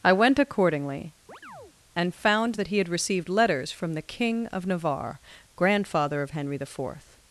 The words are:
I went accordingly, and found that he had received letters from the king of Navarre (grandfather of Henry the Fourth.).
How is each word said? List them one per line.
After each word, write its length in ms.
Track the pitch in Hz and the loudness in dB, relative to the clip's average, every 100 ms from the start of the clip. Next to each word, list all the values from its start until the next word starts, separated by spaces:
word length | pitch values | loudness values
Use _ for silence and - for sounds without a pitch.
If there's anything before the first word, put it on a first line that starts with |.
I 100 | 190 | 6
went 260 | 185 240 277 | 6 6 4
accordingly, 720 | 277 - 180 147 143 139 160 _ - - 1077 740 440 _ _ 175 | 2 4 2 2 -4 -8 -12 _ -20 -20 -18 -18 -20 _ _ -2
and 180 | 180 | -2
found 420 | - 214 214 233 | 2 2 2 0
that 140 | 208 185 | -2 0
he 100 | 202 | 0
had 120 | 175 | 0
received 400 | 170 - 190 170 | -2 0 -2 0
letters 420 | 196 226 143 139 | 2 4 2 -4
from 220 | - 170 | -6 -6
the 80 | 156 | -6
king 460 | - - 233 233 233 | -8 -4 -2 -2 -4
of 180 | 190 180 | -6 -4
Navarre 540 | 175 165 139 117 - - - _ - | -2 -2 -4 -6 -10 -18 -20 _ 0
(grandfather 680 | 180 208 196 165 147 147 | 2 2 0 0 0 -2
of 100 | 139 | -4
Henry 260 | 151 143 143 | -4 -6 -6
the 80 | 139 | -8
Fourth.). 500 | - 131 143 - - _ | -6 -8 -8 -18 -20 _